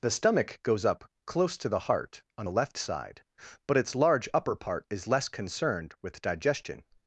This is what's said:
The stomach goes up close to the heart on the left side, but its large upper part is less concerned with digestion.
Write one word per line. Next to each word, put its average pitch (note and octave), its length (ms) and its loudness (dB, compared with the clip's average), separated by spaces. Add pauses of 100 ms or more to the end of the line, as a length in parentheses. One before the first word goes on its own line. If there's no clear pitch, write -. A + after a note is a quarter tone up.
The B2 100 0
stomach G3+ 520 2
goes G#2+ 200 2
up G2 260 0 (180)
close F3 300 0
to - 120 -4
the G2 100 2
heart - 440 -2 (140)
on G#2 100 -6
the F2+ 80 -2
left A#2+ 260 0
side, C#2 440 -6 (440)
but C#3 100 2
its B2+ 200 2
large C#3+ 360 4
upper C3+ 220 0
part F2 360 -6
is G2 180 -6
less C3 200 2
concerned F#2 760 -4
with - 200 -10
digestion. - 640 -2 (220)